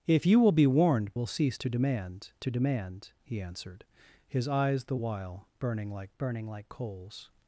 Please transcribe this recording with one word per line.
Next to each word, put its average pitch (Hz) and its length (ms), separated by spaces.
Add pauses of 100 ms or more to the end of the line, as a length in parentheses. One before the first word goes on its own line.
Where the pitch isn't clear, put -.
"'If 160 180
you 202 140
will 226 120
be 151 160
warned 131 460
will 120 140
cease 143 300
to - 120
demand 117 680
to - 120
demand,' 113 600 (120)
he 110 180
answered, 90 420 (440)
his 127 200
eyes 139 380
the 135 100
while 98 520 (120)
burning 110 320
like 98 260
burning 117 300
like 104 220
coals. 98 600 (180)